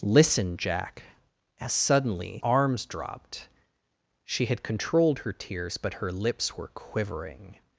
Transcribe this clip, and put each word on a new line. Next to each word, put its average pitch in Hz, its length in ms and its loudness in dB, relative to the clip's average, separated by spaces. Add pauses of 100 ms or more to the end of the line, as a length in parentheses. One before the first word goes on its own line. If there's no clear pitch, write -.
"Listen, 104 560 6
Jack!" - 460 -4 (560)
As - 140 -4
suddenly 104 680 2
arms 127 460 2
dropped. - 640 -10 (760)
She - 200 -2
had 113 180 -2
controlled 156 560 2
her 113 120 -6
tears 90 460 -6
but 98 180 -4
her 92 160 -4
lips 104 460 -2
were - 120 -10
quivering. 92 880 -8 (200)